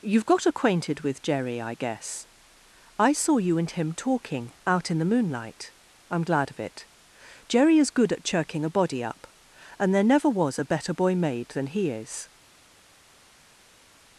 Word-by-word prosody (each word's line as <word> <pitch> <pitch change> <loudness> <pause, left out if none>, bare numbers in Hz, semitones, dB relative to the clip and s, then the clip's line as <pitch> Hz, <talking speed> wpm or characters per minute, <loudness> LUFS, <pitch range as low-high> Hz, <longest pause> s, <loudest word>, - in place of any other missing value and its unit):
You've 220 +1 +2
got 365 +2 +3
acquainted 175 - +1
with 140 -2 -4
Jerry, 130 -6 -2
I 115 0 -7
guess? 115 -4 -7 0.7
I 220 +7 +5
saw 305 -1 +3
you 180 -7 +1
and 165 0 -2
him 160 -2 -4
talking, 170 - -4
out 180 0 +1
in 170 - 0
the 165 +7 +1
moonlight. 135 - -3 0.3
I'm 175 -1 -1
glad 155 -5 +1
of 145 - -20
it. - - -10 0.6
Jerry 295 +7 +6
is 290 -4 +4
good 220 -6 +3
at 170 - -3
chirking 160 -3 -2
a - - -2
body 160 -8 0
up; 110 - -9 0.5
and 195 -1 +2
there 195 0 +4
never 285 +7 +5
was 170 - +1
a 150 - -2
better 165 +4 -2
boy 185 +2 +2
made 145 -10 -2
than 135 -1 -5
he 180 +2 -2
is. 110 -2 -9
170 Hz, 170 wpm, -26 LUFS, 140-215 Hz, 0.7 s, Jerry